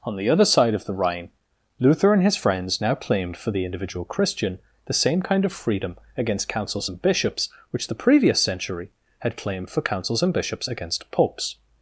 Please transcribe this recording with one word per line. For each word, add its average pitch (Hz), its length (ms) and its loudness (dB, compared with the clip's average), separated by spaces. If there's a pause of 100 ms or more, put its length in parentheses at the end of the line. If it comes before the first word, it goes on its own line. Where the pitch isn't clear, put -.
On 107 120 -4
the 98 140 0
other 180 160 4
side 117 280 4
of 104 120 -4
the 101 80 -6
Rhine, 87 360 -2 (500)
Luther 156 340 6
and 196 100 4
his 202 120 4
friends 92 460 -2
now 113 140 2
claimed 90 420 -2
for - 140 -4
the 95 140 0
individual 90 380 -6
Christian 101 560 -2 (280)
the - 60 -6
same 165 280 2
kind 196 240 2
of 185 80 -2
freedom 95 440 -2 (200)
against 113 300 -2
Councils 104 420 -4
and 90 140 -8
Bishops - 480 0 (220)
which - 180 -4
the 117 60 -4
previous 247 460 4
century 92 500 -4 (280)
had - 180 -4
claimed 95 320 -4
for - 120 -2
Councils 107 420 -2
and 185 100 2
Bishops - 360 -4
against - 420 -6
Popes. - 460 0 (260)